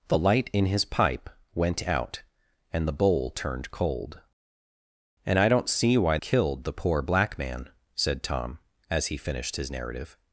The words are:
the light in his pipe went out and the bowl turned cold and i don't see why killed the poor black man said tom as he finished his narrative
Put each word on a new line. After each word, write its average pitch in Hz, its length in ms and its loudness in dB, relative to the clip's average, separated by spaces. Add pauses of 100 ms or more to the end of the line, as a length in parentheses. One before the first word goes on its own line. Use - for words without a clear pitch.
the - 100 4
light 98 340 2
in 101 140 4
his 98 200 2
pipe 73 440 0 (240)
went 85 340 0
out 69 360 -4 (500)
and 82 140 0
the 76 60 -2
bowl 78 360 2
turned 64 400 -6
cold 76 520 -4 (1040)
and 95 120 2
i 98 120 6
don't 120 200 4
see 120 280 4
why 80 240 4
killed 73 440 0
the 78 80 -4
poor 80 280 0
black 90 380 0
man 64 320 -8 (240)
said - 280 -2
tom 62 360 -4 (320)
as 78 160 0
he 76 100 -6
finished 65 400 -6
his 69 140 -6
narrative 62 480 -8 (140)